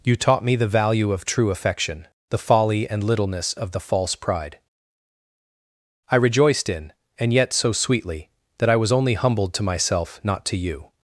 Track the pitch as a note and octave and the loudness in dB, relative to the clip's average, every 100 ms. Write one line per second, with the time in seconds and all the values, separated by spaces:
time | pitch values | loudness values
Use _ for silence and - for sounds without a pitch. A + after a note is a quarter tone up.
0 | - A#2+ - C3 B2 B2 A2 A2 G#2+ A2+ | 2 2 2 2 0 0 2 2 2 2
1 | G#2 F#2+ - - A2 F#2 G2+ F2+ - D#2+ | 0 -2 -2 0 0 0 -2 -2 -6 -8
2 | - _ _ A2+ - A2+ A2 G#2+ A2+ G#2+ | -14 _ _ -6 4 4 4 0 -2 -2
3 | G#2 A2 G2 F#2 - - G2+ F2+ - G2 | 0 0 0 -2 -6 -6 -6 -8 -2 -2
4 | F#2 - - F2 D2+ - _ _ _ _ | -2 -4 -4 -4 -6 -14 _ _ _ _
5 | _ _ _ _ _ _ _ _ _ _ | _ _ _ _ _ _ _ _ _ _
6 | _ B2+ A#2+ A#2 D3+ C3+ - E2+ D#2 _ | _ 2 4 4 2 2 -4 -6 -10 _
7 | _ - A#2+ B2 B2+ - A#2+ G#2 - B2 | _ -4 2 2 2 0 0 -2 0 -2
8 | F2+ D#2+ - _ _ - A2+ A#2 G#2+ B2+ | -2 -12 -12 _ _ -2 2 2 2 2
9 | C3 G#2 B2+ G#2+ G2 - G2+ F2 - F#2 | 2 0 0 0 -2 -2 -4 -2 0 -2
10 | E2+ - G#2 F#2+ - F#2+ F2 D2 - _ | -2 -6 -4 -4 -4 -4 -4 -6 -12 _